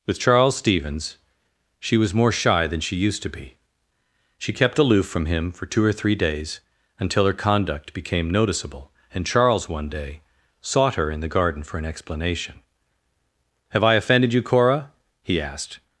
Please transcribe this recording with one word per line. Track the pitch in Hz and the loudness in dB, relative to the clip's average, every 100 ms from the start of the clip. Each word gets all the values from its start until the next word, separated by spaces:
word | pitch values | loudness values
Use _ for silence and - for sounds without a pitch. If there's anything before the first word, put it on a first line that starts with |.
| - | -4
With | 95 | 0
Charles | - 123 135 - | 4 6 4 2
Stevens, | - 90 73 78 - - _ _ _ _ _ _ | 0 0 -2 -8 -10 -14 _ _ _ _ _ _
she | - | 0
was | 113 107 | 2 2
more | 110 117 | 2 2
shy | - 123 90 | 2 2 2
than | 82 82 | 0 -2
she | - | -4
used | 92 104 98 | -2 -2 -2
to | - | -10
be. | 67 65 _ _ _ _ _ _ _ _ _ | -12 -16 _ _ _ _ _ _ _ _ _
She | - | -8
kept | 101 123 - | 0 2 4
aloof | 143 101 | 4 4
from | 92 87 80 | 4 -2 -2
him | 85 87 | -2 -2
for | - 92 | -8 -4
two | - | 2
or | 107 | 2
three | 104 104 | 2 -2
days, | 101 87 76 78 - _ _ _ _ | 0 0 -2 -8 -12 _ _ _ _
until | 95 - | -2 2
her | 98 | 2
conduct | 95 104 104 90 73 - | 2 0 2 0 -6 -10
became | - 78 87 82 | -14 -4 -2 0
noticeable, | 98 107 90 69 69 - _ _ | 0 0 -2 -8 -14 -20 _ _
and | 95 87 | -8 0
Charles | 123 123 104 - | 2 4 2 -2
one | 80 76 | -8 -6
day | 76 71 78 _ _ _ _ | -8 -10 -14 _ _ _ _
sought | - 139 135 | -2 0 2
her | 104 76 | 0 -2
in | 76 | -4
the | 80 | -2
garden | 95 87 76 | 0 0 -2
for | 76 82 | -8 -8
an | |
explanation. | 80 - - 80 87 85 - - _ _ _ _ _ _ _ _ _ _ _ | -8 -10 -10 -4 -4 -4 -8 -16 _ _ _ _ _ _ _ _ _ _ _
"Have | 107 | 0
I | 110 | 4
offended | 110 - 127 123 | 2 4 2 4
you, | 123 | 2
Cora?" | 117 123 123 143 143 _ _ _ | 2 2 4 0 -6 _ _ _
he | - 85 | -4 -2
asked. | 71 73 - - _ _ | -4 -10 -14 -16 _ _